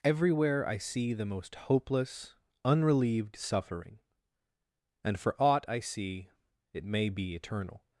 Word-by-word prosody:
Everywhere 155 -2 +4
I 110 - -2
see 120 +4 -2
the 110 -2 -4
most 95 -3 -7
hopeless, 135 0 0 0.3
unrelieved 130 -7 +4
suffering, 95 0 -4 1.0
and 105 -3 -1
for - - -1
aught 140 +1 +6
I 115 +1 -2
see, 95 -4 -6 0.4
it - - -8
may 105 +1 0
be 95 -3 -5
eternal. 95 +2 -8
110 Hz, 130 wpm, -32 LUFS, 100-135 Hz, 1.0 s, aught